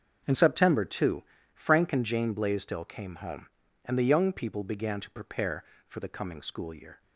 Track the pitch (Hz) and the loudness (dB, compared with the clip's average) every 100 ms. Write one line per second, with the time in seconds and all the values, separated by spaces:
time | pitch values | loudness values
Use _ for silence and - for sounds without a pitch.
0 | _ _ - 135 160 - 185 127 98 - | _ _ 0 6 6 6 4 4 0 0
1 | 143 76 _ _ _ _ - 160 170 131 | 0 0 _ _ _ _ 2 4 4 0
2 | 107 117 117 101 104 101 - 87 85 - | 0 0 0 0 0 0 -4 -8 -8 -10
3 | 98 87 87 73 - _ _ _ - 127 | -10 -10 -10 -10 -14 _ _ _ -4 0
4 | 123 151 190 185 113 104 98 104 107 101 | 4 4 4 0 -6 -6 -6 -4 -4 -4
5 | - - - - 98 78 - - _ - | -8 -14 -10 -4 -4 -4 -10 -20 _ -12
6 | 92 - 95 80 - - 82 80 80 - | -10 -8 -8 -8 -10 -8 -10 -10 -16 -20
7 | _ | _